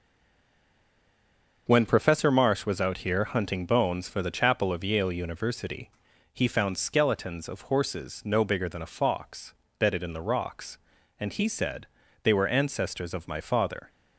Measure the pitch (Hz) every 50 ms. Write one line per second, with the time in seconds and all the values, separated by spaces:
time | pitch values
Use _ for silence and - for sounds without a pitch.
0 | _ _ _ _ _ _ _ _ _ _ _ _ _ _ _ _ _ _ _ _
1 | _ _ _ _ _ _ _ _ _ _ _ _ _ - 120 120 113 - - 110
2 | - - 156 - - 151 131 131 131 113 101 - - 107 98 92 95 92 92 -
3 | - 95 90 92 104 - - 120 104 - 101 92 90 87 120 123 107 90 87 90
4 | 92 - - 101 87 87 - - 127 123 127 - - 95 90 85 95 98 107 104
5 | 95 92 87 87 87 82 85 - 110 117 120 - - - - - - _ _ _
6 | _ _ _ _ _ _ _ - 127 113 - 113 104 98 92 - - - - 151
7 | 151 139 113 - - 95 85 85 80 - 92 - - - 135 135 139 - - 85
8 | 69 64 - - - 104 101 110 110 98 104 90 92 87 - 82 80 - - -
9 | 139 131 107 - - _ - - - - _ _ _ _ _ _ 110 104 92 85
10 | 90 85 82 80 82 101 123 120 - - - - - - - _ _ _ _ _
11 | _ _ _ _ 107 107 - - 208 220 - - 90 71 64 71 - _ _ _
12 | _ _ _ _ _ 110 107 98 98 - 120 135 139 143 - - 95 - - -
13 | 90 82 92 87 - - 78 78 - - 123 117 101 85 - - - - _ _
14 | _ _ _